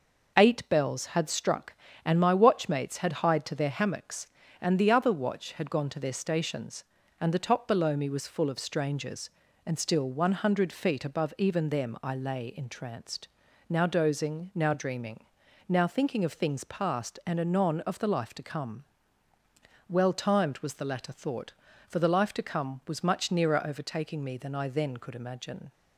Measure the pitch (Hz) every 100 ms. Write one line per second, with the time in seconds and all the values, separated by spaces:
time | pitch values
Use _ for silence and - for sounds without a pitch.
0 | _ _ _ - 220 240 - 160 135 131
1 | - 175 156 - - - - - - -
2 | - 170 180 190 233 - - 143 127 -
3 | 180 147 170 160 - 143 147 131 208 143
4 | - - - _ - - 180 185 208 240
5 | 254 165 127 - - - 156 156 143 139
6 | 135 127 - 160 160 139 - - _ _
7 | _ _ 165 170 - 247 - 196 160 147
8 | 143 139 - - 147 127 - 156 139 143
9 | 131 104 - _ _ _ - 160 - 165
10 | 131 131 180 190 214 202 180 - 190 135
11 | 143 160 156 - 196 175 156 147 123 113
12 | 135 131 135 131 120 - 123 - 127 117
13 | - - - _ _ _ _ 165 175 170
14 | 156 143 151 156 180 180 156 143 135 127
15 | 113 110 _ _ _ - - 180 175 -
16 | 277 226 165 - 160 139 - - 190 123
17 | 113 - - 170 170 190 185 156 - 180
18 | 214 160 113 - - 165 123 110 - _
19 | _ _ _ _ _ _ _ _ - 175
20 | 185 180 202 202 165 131 151 - 139 127
21 | - - 156 113 - _ _ - _ 175
22 | 165 180 208 - - 160 135 135 - 151
23 | 175 190 - 175 165 147 151 143 - 160
24 | 156 160 135 127 143 139 139 131 147 123
25 | - 120 120 123 - 127 - _ _